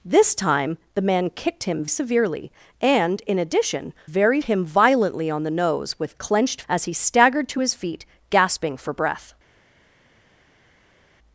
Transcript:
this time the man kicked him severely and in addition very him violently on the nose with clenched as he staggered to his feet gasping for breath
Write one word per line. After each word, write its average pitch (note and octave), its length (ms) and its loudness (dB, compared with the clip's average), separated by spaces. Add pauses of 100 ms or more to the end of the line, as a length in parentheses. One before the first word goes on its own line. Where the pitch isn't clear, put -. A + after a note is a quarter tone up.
this D4+ 300 4
time D3+ 460 -2 (160)
the G3 60 0
man F#3 280 2
kicked - 340 -6
him D#3 240 -4
severely A#3 640 -2 (280)
and G#3 460 2
in G3 120 0
addition E3+ 540 -2 (120)
very G#3 400 2
him G3 200 0
violently F#3+ 680 2
on D3+ 140 -4
the D#3 60 -4
nose D#3 500 -2
with D3+ 180 -8
clenched G#3+ 480 -2
as F3 180 -2
he F3 100 -6
staggered B3+ 540 2
to C4 120 -4
his C4 160 -2
feet E3 320 -10 (240)
gasping F3+ 460 0
for D3 180 -8
breath - 400 -6 (2000)